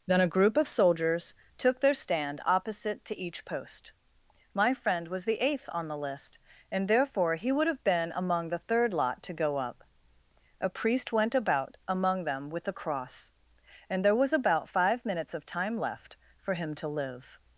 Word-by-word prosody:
Then 185 Hz, 0 st, +5 dB
a 180 Hz, -2 st, +2 dB
group 200 Hz, +7 st, +5 dB
of 305 Hz, -1 st, +4 dB
soldiers 170 Hz, -, +4 dB, 0.2 s
took 255 Hz, 0 st, +2 dB
their 280 Hz, +1 st, +5 dB
stand 145 Hz, -, 0 dB
opposite 210 Hz, +3 st, 0 dB
to 215 Hz, -, -5 dB
each 175 Hz, -2 st, -4 dB
post. -, -, -5 dB, 0.6 s
My 210 Hz, +5 st, +4 dB
friend 175 Hz, -9 st, -1 dB
was 185 Hz, 0 st, -4 dB
the 225 Hz, 0 st, 0 dB
eighth 275 Hz, +1 st, 0 dB
on 170 Hz, -2 st, -4 dB
the 150 Hz, -, -5 dB
list, 140 Hz, -1 st, -3 dB, 0.3 s
and 190 Hz, 0 st, -1 dB
therefore 215 Hz, -8 st, +3 dB
he 240 Hz, +11 st, -2 dB
would 305 Hz, +4 st, +2 dB
have 315 Hz, -5 st, -1 dB
been 170 Hz, -4 st, +1 dB
among 175 Hz, -2 st, -1 dB
the 170 Hz, +1 st, -4 dB
third 235 Hz, -1 st, +2 dB
lot 125 Hz, -6 st, -1 dB
to 180 Hz, -, 0 dB
go 155 Hz, -3 st, -1 dB
up. 125 Hz, -3 st, -5 dB, 0.8 s
A 190 Hz, -, 0 dB
priest 230 Hz, +7 st, +1 dB
went 225 Hz, +2 st, +2 dB
about 175 Hz, -, +1 dB
among 185 Hz, -1 st, +1 dB
them 140 Hz, 0 st, -4 dB
with 170 Hz, +4 st, -6 dB
a 195 Hz, -, -3 dB
cross: 135 Hz, -5 st, -3 dB, 0.6 s
and 190 Hz, +1 st, -2 dB
there 205 Hz, +1 st, +6 dB
was 270 Hz, +5 st, +3 dB
about 170 Hz, -, +2 dB
five 195 Hz, +6 st, +1 dB
minutes 175 Hz, -6 st, -3 dB
of 155 Hz, -, -9 dB
time 190 Hz, +6 st, -2 dB
left -, -, -6 dB, 0.2 s
for 195 Hz, -2 st, -3 dB
him 160 Hz, -3 st, -5 dB
to 150 Hz, +1 st, -2 dB
live. 135 Hz, -4 st, -7 dB
185 Hz, 190 wpm, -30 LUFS, 165-225 Hz, 0.8 s, there